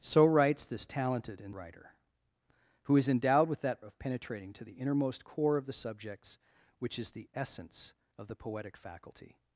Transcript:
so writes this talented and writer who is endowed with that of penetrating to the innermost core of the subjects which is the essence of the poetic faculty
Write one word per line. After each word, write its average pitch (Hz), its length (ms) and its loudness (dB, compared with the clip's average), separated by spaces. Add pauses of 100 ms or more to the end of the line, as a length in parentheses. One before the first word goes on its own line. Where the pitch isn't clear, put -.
so 156 240 6
writes 147 400 4
this - 220 -10
talented 127 520 -4
and 101 160 -14
writer 90 460 -16 (880)
who 143 120 4
is 135 120 6
endowed 135 400 6
with 151 140 -4
that 127 200 -4
of 104 200 -20
penetrating 113 540 -6
to - 100 -14
the - 80 -16
innermost 135 520 -2
core 147 320 0
of 135 100 -4
the 135 60 -8
subjects 107 680 -12 (420)
which - 180 -6
is 113 140 -6
the 110 200 -12
essence - 640 -10 (240)
of 104 80 -12
the 107 100 -12
poetic 107 400 -10
faculty - 640 -18 (160)